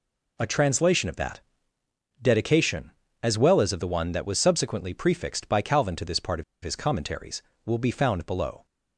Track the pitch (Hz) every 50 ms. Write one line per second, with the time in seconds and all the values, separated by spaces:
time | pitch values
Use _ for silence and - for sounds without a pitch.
0 | _ _ _ _ _ _ _ _ 117 - - - 147 143 131 - 160 180 185 -
1 | - 90 71 - 71 64 - - _ _ _ _ _ _ _ _ _ _ _ _
2 | _ _ _ _ 117 127 113 107 104 - 151 165 - - - 78 - - _ _
3 | _ _ _ _ - 117 104 107 120 165 196 165 107 92 98 85 98 90 87 85
4 | 82 87 85 85 67 101 95 - - 180 180 - 139 - - 101 90 92 90 -
5 | - 175 175 - - 71 - - - _ 110 104 104 - 143 151 127 98 85 -
6 | - 85 82 - - - 87 80 80 _ _ _ - 80 - - - 147 139 87
7 | 69 - 78 - - - - - _ _ _ _ _ 107 117 117 123 123 - -
8 | 143 127 101 87 80 - 92 92 82 62 - - _ _ _ _ _ _ _